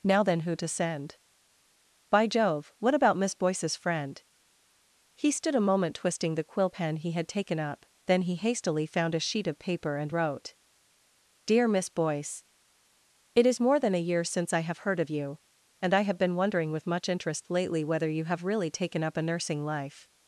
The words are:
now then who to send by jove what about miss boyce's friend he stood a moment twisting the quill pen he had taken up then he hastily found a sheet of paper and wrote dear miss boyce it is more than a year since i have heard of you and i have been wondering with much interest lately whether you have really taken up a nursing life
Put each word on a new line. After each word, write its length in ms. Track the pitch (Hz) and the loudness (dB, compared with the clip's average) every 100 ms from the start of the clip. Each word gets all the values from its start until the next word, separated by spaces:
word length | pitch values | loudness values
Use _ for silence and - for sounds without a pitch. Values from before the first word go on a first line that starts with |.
now 200 | 196 196 | 4 4
then 180 | 196 170 | 4 0
who 140 | 165 | -2
to 120 | 165 165 | -4 -4
send 500 | - 170 151 143 - _ _ _ _ _ _ _ _ _ | -2 -4 -4 -10 -16 _ _ _ _ _ _ _ _ _
by 160 | 208 | 2
jove 480 | 226 226 208 151 - _ | 4 2 2 0 -6 _
what 160 | 226 | 2
about 220 | 285 247 185 | 4 4 4
miss 180 | 196 | 0
boyce's 400 | - 185 190 160 | 0 0 0 -4
friend 440 | - 180 165 139 139 _ _ _ _ _ _ _ _ _ | -2 -2 -2 -4 -10 _ _ _ _ _ _ _ _ _
he 160 | _ 294 | _ -2
stood 240 | 277 320 | 0 0
a 80 | 277 | 2
moment 360 | 196 196 170 - | 2 2 0 -2
twisting 360 | 175 - 165 | -4 -2 -2
the 100 | 160 | -2
quill 280 | 156 - 185 | -4 -2 -2
pen 260 | - 160 | 0 -4
he 160 | 156 165 | -2 -4
had 160 | 170 165 | -4 -4
taken 320 | 202 196 160 | -6 -4 -4
up 260 | 147 - _ _ - | -4 -8 _ _ 2
then 140 | 185 | 2
he 160 | 180 170 | 2 0
hastily 500 | 214 240 185 156 156 | -2 0 -2 -2 0
found 260 | 175 165 | 0 0
a 60 | 160 | 0
sheet 300 | - 214 185 | -2 -2 -4
of 100 | 147 | -6
paper 380 | - 170 156 147 | -4 -4 -2 -4
and 180 | 147 | -2
wrote 420 | 170 160 131 - _ _ _ _ _ _ _ _ _ - | 0 -2 -2 -12 _ _ _ _ _ _ _ _ _ 2
dear 200 | 220 240 | 4 4
miss 220 | 196 - | 2 0
boyce 560 | - 160 147 143 - _ _ _ _ _ _ _ _ _ | -2 0 -2 -6 -14 _ _ _ _ _ _ _ _ _
it 120 | - 247 | 4 4
is 120 | 247 | 4
more 220 | 240 285 | 2 4
than 140 | 226 | 4
a 80 | 180 | 2
year 200 | 170 170 | 2 0
since 300 | 170 185 170 | 0 -2 0
i 80 | 165 | -2
have 200 | 165 165 | -2 -4
heard 200 | 202 180 | -4 -2
of 80 | 151 | -2
you 300 | 151 143 147 _ _ _ _ | -2 -6 -10 _ _ _ _
and 100 | 185 | 0
i 120 | 196 | 2
have 140 | 208 180 | 2 0
been 180 | 180 175 | 0 2
wondering 360 | 196 185 156 | 0 0 -2
with 140 | 156 - | -4 -2
much 240 | 175 - | -4 -2
interest 400 | 180 - 151 _ | -4 -4 -6 _
lately 340 | 175 185 165 | -2 0 -2
whether 240 | 151 160 160 | 0 0 0
you 160 | 156 | -2
have 220 | 160 170 180 | -2 -4 -2
really 240 | 214 165 | -2 -2
taken 340 | - 175 165 | -4 -4 -2
up 140 | 160 165 | -2 -2
a 40 | |
nursing 440 | 160 170 - 151 147 | -2 -2 -4 -4 -4
life 440 | 151 139 - - _ | -6 -8 -14 -20 _